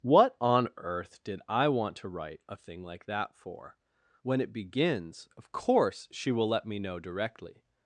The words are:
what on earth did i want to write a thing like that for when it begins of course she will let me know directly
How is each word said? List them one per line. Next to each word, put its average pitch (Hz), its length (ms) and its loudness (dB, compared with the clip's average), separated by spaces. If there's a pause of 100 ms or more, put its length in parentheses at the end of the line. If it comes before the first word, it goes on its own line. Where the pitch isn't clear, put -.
what 175 400 6
on 120 260 6 (100)
earth 87 460 -6
did 98 240 -8
i 120 200 2
want 113 300 0
to 98 120 -12
write 78 400 -8
a 101 60 -8
thing 90 280 -14
like 87 220 -14
that 104 300 -4
for - 420 -16 (460)
when 131 180 0
it 113 100 -4
begins 110 880 -2
of - 140 -20
course 196 600 2
she - 200 -2
will 113 180 2
let 110 160 0
me 104 140 -6
know 92 200 -6
directly 90 640 -8 (220)